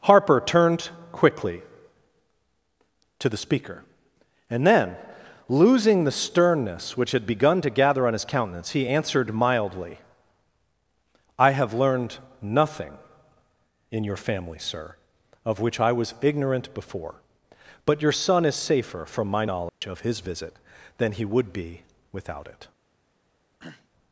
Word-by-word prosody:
Harper 200 -4 +7
turned 170 0 +3 0.2
quickly 150 - +1 1.6
to - - 0
the - - -7
speaker, - - -5 0.7
and - - -2
then, - - +5 0.5
losing 200 - +5
the 135 - +1
sternness 145 - 0
which 125 - -1
had 130 - -1
begun 145 - +3
to 145 - -1
gather 135 -2 +3
on 115 - 0
his 110 - -4
countenance, 95 -11 -4
he 135 -4 -1
answered 135 -4 0
mildly, 110 -6 -1 1.4
"I 135 - +7
have 130 -5 -1
learned 125 -2 0 0.2
nothing 150 +8 -1 1.0
in 110 -1 -5
your 100 -2 -6
family, 95 -7 -7
sir, - - -8 0.5
of 110 -2 -3
which 115 +1 -2
I 115 +1 +3
was 115 -1 -3
ignorant 135 -2 -1
before; - - -12 0.6
but 150 0 +1
your 150 -1 +3
son 160 +4 +2
is 145 - +1
safer - - -2
from 100 - -5
my 105 +2 -1
knowledge 90 -2 -6
of 90 -2 -12
his 115 -1 -3
visit 90 -5 -10 0.4
than 115 -3 -1
he 110 +2 -6
would 110 -2 -1
be 85 -2 -11 0.3
without - - -12
it." - - -22
125 Hz, 130 wpm, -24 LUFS, 105-150 Hz, 1.6 s, Harper